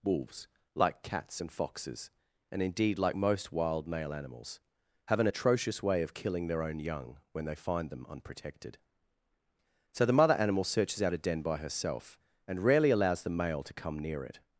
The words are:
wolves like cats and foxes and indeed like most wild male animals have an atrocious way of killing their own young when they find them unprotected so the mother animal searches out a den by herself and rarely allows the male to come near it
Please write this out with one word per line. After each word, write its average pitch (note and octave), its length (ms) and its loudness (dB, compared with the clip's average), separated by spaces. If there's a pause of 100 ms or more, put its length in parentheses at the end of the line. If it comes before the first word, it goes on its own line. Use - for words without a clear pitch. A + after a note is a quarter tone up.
wolves D#2 440 -2 (260)
like - 300 2
cats - 380 -6
and E2 120 -6
foxes - 580 -6 (400)
and F#2+ 120 -4
indeed F#2+ 360 0
like F#2+ 180 2
most G2 380 0
wild D#2+ 360 0
male D#2 260 -4
animals C2 460 -10 (480)
have G#2+ 120 2
an A2 80 6
atrocious A#2 560 2
way F#2+ 200 2
of D#2+ 120 -4
killing F2 340 -2
their E2 160 0
own D#2 160 -4
young D2 400 -6 (120)
when D#2+ 140 -4
they D2+ 100 -4
find E2+ 340 -2
them B1+ 200 -10
unprotected - 680 -12 (1160)
so B2 100 2
the A#2 80 4
mother D3+ 220 8
animal G2 320 2
searches - 360 0
out F2+ 120 2
a E2+ 40 -4
den D#2+ 240 -2
by D#2+ 140 -2
herself D2+ 640 -6 (260)
and F#2 140 -4
rarely C#3 300 6
allows G2 340 4
the - 60 -4
male E2+ 340 -2
to - 80 -14
come D#2 260 -6
near D2+ 240 -4
it - 180 -12 (200)